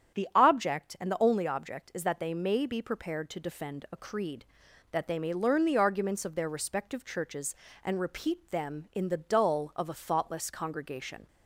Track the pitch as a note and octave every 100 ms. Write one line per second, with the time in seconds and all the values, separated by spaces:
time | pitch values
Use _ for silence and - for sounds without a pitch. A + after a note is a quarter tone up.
0 | _ - F#3+ G#3+ C4+ C#4 F3 C#3+ _ -
1 | F#3 F#3+ A3+ A3 D#3+ C3+ - C3 - F#3
2 | F3 E3+ E3 E3 F#3 A3 C#4 G#3+ - A3+
3 | - D#3 D#3+ F3 E3 - D3 C#3+ - -
4 | - G#3 F3+ C3 - _ - - _ E3
5 | D3+ E3 D#3+ F3+ A3+ D4+ D#4+ C4 G3+ G3
6 | G3 G3 F3+ E3 D#3+ D3+ - G3 - B3+
7 | - - D#3 D3 - - - - - F#3+
8 | F3+ - D#4 F4 _ F3 D3 D3+ E3 -
9 | F#3 E3+ - A3 G3+ D3+ D3+ - E3+ D#3
10 | - D#3+ - E3 - - D#3+ D#3 D3 C3+
11 | - - - _